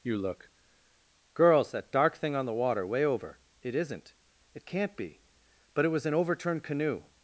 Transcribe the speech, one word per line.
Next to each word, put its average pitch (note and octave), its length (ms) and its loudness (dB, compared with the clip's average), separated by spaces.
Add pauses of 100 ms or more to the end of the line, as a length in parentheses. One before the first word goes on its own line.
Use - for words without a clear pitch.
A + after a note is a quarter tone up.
You A#2 140 -2
look, F#2+ 320 -6 (840)
girls, D#3+ 380 6
that - 220 -8
dark D3 240 4
thing D3+ 180 -4
on C3+ 120 -2
the A2+ 80 -4
water A2+ 320 0
way B2 180 0
over. A#2+ 340 -2 (240)
It B2 140 -6
isn't C#3+ 380 -6 (400)
it - 120 -16
can't G3 300 -6
be" E2 240 -10 (540)
But D3 120 2
it E3 40 2
was D#3+ 160 -2
an D3+ 80 0
overturned E3+ 500 -2
canoe. C#3+ 400 -4 (200)